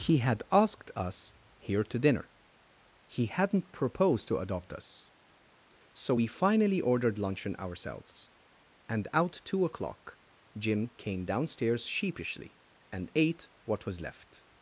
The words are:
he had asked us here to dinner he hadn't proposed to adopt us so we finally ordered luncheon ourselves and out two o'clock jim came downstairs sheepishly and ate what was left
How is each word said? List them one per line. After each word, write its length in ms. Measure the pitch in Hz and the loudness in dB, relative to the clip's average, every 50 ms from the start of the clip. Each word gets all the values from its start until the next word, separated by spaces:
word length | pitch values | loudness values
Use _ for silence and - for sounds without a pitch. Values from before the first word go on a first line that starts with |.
he 160 | - - 165 | 4 4 4
had 240 | 135 117 131 113 107 - - | 4 4 2 0 0 0 4
asked 380 | - 202 214 208 - - - - - | 4 6 6 4 0 -10 -14 -10 -6
us 400 | - 92 90 - - - - - - - - _ _ | -6 -4 -4 -4 -6 -8 -10 -12 -16 -20 -20 _ _
here 240 | - - 98 104 107 | -4 0 0 0 0
to 160 | - - 120 | 0 -2 2
dinner 320 | 135 147 127 82 - - _ _ _ _ _ _ _ _ _ _ _ _ _ _ _ | 4 4 4 4 -2 -8 _ _ _ _ _ _ _ _ _ _ _ _ _ _ _
he 220 | _ - - 120 | _ -2 -2 -2
hadn't 440 | 107 - - 190 196 - 190 - - | -2 2 0 2 2 2 0 0 -2
proposed 560 | - - 139 127 - - 190 190 135 107 - - | -4 -2 -2 -2 2 2 4 4 4 2 2 -2
to 100 | - - | -2 -2
adopt 340 | 92 95 95 90 - - - | 0 -2 -4 -4 -4 -8 -12
us 380 | - - - - - - - _ _ _ _ _ _ _ _ _ _ _ _ - _ - _ _ | -12 -10 -10 -8 -10 -10 -12 _ _ _ _ _ _ _ _ _ _ _ _ -20 _ -20 _ _
so 220 | - - - | -6 0 2
we 160 | 127 120 117 | 2 2 2
finally 520 | 113 - - 185 196 220 220 214 202 196 180 | 0 0 0 2 4 4 4 4 4 2 2
ordered 380 | - 123 123 123 123 117 98 | 2 2 2 4 2 0 0
luncheon 380 | 101 101 98 98 - - 101 95 | 0 -2 -2 -2 -4 -6 -6 -6
ourselves 720 | - 95 90 87 - - - 57 50 - - - - - - _ _ _ _ _ _ _ _ _ _ _ | -6 -6 -8 -8 -6 -8 -8 -8 -10 -14 -12 -10 -10 -10 -10 _ _ _ _ _ _ _ _ _ _ _
and 200 | - 117 110 98 - | -4 -2 -2 -2 0
out 300 | - 156 175 175 - - _ | 0 0 0 0 -2 -10 _
two 220 | - - 190 185 | -2 0 2 2
o'clock 540 | 160 - - 95 69 - _ _ - - _ _ _ _ _ _ _ _ | 0 0 -4 -6 -6 -6 _ _ -20 -20 _ _ _ _ _ _ _ _
jim 340 | 107 107 110 107 104 110 117 _ | -4 0 0 2 2 0 -2 _
came 280 | - - 107 98 92 90 | -8 -6 -4 -4 -2 -2
downstairs 600 | 87 95 113 156 160 - - 120 113 120 117 - | -2 0 -2 -2 -2 -2 0 2 2 2 0 -2
sheepishly 720 | - - - - 185 160 - - - - - - - _ _ _ _ _ _ _ _ | -4 -4 -2 -2 -2 -4 -4 -8 -8 -8 -10 -12 -16 _ _ _ _ _ _ _ _
and 180 | - 95 90 - - | -8 -8 -8 -2 2
ate 340 | 160 160 160 160 - - - _ _ _ | 2 2 2 0 -4 -12 -20 _ _ _
what 220 | - 107 - - | -4 -4 -2 -2
was 120 | 120 98 85 | -8 -6 -6
left 440 | 80 65 - - - _ - - _ _ _ _ | -8 -10 -10 -14 -20 _ -20 -20 _ _ _ _